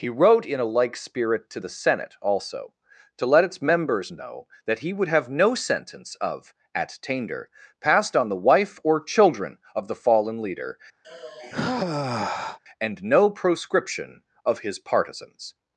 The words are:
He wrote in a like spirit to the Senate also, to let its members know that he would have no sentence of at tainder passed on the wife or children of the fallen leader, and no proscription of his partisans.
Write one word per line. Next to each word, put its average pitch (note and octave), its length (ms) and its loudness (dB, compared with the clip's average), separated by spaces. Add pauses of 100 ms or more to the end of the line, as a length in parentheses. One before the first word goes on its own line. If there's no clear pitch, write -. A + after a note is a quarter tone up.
He A#2+ 80 -6
wrote F#3 380 6
in C3+ 120 -4
a B2 60 2
like A#2+ 300 2
spirit A2+ 560 -2
to - 80 -8
the F#2 100 -8
Senate - 540 -2
also, F#2+ 500 -4 (460)
to B2+ 80 -2
let D3+ 180 6
its E3+ 180 -6
members C#3 520 0
know C#2 340 -14 (200)
that A2 120 0
he E3+ 160 -6
would F#3+ 140 -2
have D#3 200 0
no F3+ 280 2
sentence - 680 -6
of E2+ 320 -6 (220)
at E2 260 -4
tainder A2+ 480 -6 (320)
passed F3 340 2
on A#2+ 140 2
the G2 60 0
wife D3+ 480 4
or D#3 180 2
children B2 560 2 (160)
of G#2 140 -4
the G#2+ 100 -6
fallen A2+ 420 2
leader, C#2 380 -6 (2000)
and G#2+ 240 -6
no E3 280 4
proscription E3+ 920 -4 (240)
of A#2 140 0
his G2+ 200 -8
partisans. - 760 -4 (220)